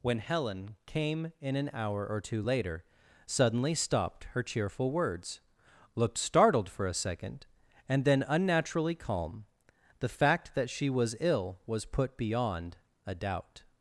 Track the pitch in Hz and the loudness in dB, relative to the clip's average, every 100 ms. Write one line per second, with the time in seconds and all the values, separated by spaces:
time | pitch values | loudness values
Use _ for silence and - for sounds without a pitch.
0 | 123 117 104 165 123 95 101 107 - 156 | 0 -2 0 -2 0 -4 -10 -14 -8 -4
1 | 151 160 160 _ 139 139 143 - 107 101 | -2 -2 -6 _ -4 -2 -2 -4 -4 -2
2 | 101 107 - 113 104 127 92 80 - _ | -4 -6 -4 -2 0 0 -2 -6 -10 _
3 | _ - - - 120 117 139 165 - 120 | _ -20 -6 4 4 6 0 0 0 2
4 | 92 - - 123 120 120 101 - 131 156 | 0 -6 -6 -6 -4 -2 -2 -2 -2 0
5 | 147 87 - - _ _ _ - - - | -2 -4 -10 -16 _ _ _ -20 -10 0
6 | 117 - - 160 226 139 90 - 95 87 | 0 0 2 6 8 6 0 -4 -2 -2
7 | 98 85 104 127 - _ _ - - 135 | -4 -4 -8 -10 -18 _ _ -20 0 2
8 | 135 135 135 156 190 165 156 170 160 170 | 4 4 4 2 4 2 2 -2 -2 -4
9 | - 95 80 107 104 _ _ _ _ _ | -4 -2 -2 -8 -16 _ _ _ _ _
10 | 123 - 143 170 - - 120 - 143 127 | -6 2 4 4 0 -2 -2 -2 0 2
11 | 117 120 - 127 92 92 - 110 - - | 0 0 0 0 -2 -8 -6 -4 -2 -2
12 | 127 - 110 113 120 85 87 - _ _ | -2 -2 -2 0 -2 -4 -8 -12 _ _
13 | - 90 98 90 - - - _ | -10 -6 -4 -4 -6 -20 -20 _